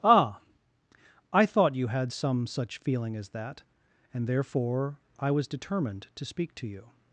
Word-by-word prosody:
"Ah! 195 - +8 0.9
I 215 +4 +9
thought 195 -9 +5
you 130 -1 0
had 130 +1 -1
some 125 -3 0
such 120 -5 -5
feeling 115 -5 -2
as 105 -2 -9
that, 110 +1 -9 0.5
and 120 -2 -3
therefore 130 +1 0 0.2
I 140 0 +1
was 145 -2 +2
determined 140 - -4
to 140 - -8
speak 170 +6 -5
to 120 - -8
you. 100 -2 -12
130 Hz, 160 wpm, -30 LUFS, 115-145 Hz, 0.9 s, I